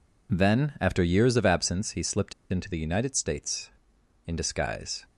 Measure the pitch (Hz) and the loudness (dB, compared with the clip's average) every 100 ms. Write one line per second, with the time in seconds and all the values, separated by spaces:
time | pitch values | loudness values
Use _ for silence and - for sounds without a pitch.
0 | _ _ - 87 98 113 147 - 92 - | _ _ -4 2 4 4 0 0 0 2
1 | 87 90 127 120 98 85 - 90 - - | 4 4 4 4 4 2 0 -4 -4 -6
2 | 160 202 196 - _ 92 - 82 80 92 | -4 -2 -4 -8 _ -4 -4 -4 -2 -2
3 | 135 - - 71 - - - _ _ _ | -2 -4 -4 -4 -6 -8 -10 _ _ _
4 | _ _ - 82 80 - 67 50 - - | _ _ -6 -4 -4 -4 -4 -4 -10 -12
5 | - | -14